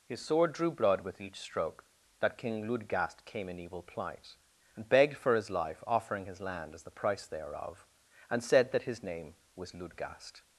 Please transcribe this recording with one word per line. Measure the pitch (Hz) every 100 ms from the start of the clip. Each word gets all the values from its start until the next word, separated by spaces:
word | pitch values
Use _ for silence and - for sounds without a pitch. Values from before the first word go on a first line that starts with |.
| _
His | 120
sword | - 156 170
drew | 139 170
blood | 147 107 95
with | 92 -
each | 95 -
stroke, | - 101 80 - _ _ _ _
that | - -
King | 120 110 107
Ludgast | 123 101 95 85 -
came | - 113 92
in | 90
evil | 87 87
plight, | - - 90 - - - _ _ _
and | - 110
begged | 127 147 139
for | 135
his | 113 98
life, | 92 80 80 -
offering | 117 - 101
his | 95 90
land | 95 90 78
as | 82
the | -
price | - 107 101
thereof, | - 80 76 73 - 82 - _ _ - -
and | 120
said | 117 139 123
that | 127
his | - 113
name | 95 85 78 - _
was | - 87
Ludgast. | 90 87 - 69 65 - - _